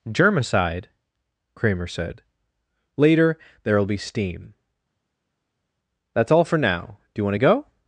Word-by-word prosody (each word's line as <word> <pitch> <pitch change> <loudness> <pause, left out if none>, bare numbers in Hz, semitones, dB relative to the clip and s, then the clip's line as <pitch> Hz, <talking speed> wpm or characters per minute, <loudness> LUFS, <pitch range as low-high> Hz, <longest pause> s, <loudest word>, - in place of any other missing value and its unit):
"Germicide," 110 - +1 0.7
Kramer 95 -6 -2
said. 85 - -9 0.7
"Later 160 +2 +5 0.2
there'll 105 -3 +1
be 105 +1 -3
steam. 95 -3 -7 1.6
That's 115 +4 0
all 165 +2 +6
for 165 +1 0
now. 100 - -2
Do 110 - -7
you - - -1
want 100 0 -1
to 100 - -2
go?" 255 +10 +4
110 Hz, 120 wpm, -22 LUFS, 100-160 Hz, 1.6 s, all